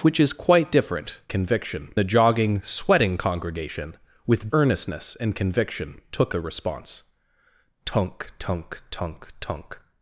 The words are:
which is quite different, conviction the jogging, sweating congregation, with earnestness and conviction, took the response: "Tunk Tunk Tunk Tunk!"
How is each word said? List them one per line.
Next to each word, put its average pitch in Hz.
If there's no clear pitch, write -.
which 156
is 147
quite 175
different, -
conviction 95
the 104
jogging, 110
sweating 120
congregation, 82
with 110
earnestness 131
and 110
conviction, 92
took -
the 87
response: -
"Tunk -
Tunk -
Tunk -
Tunk!" -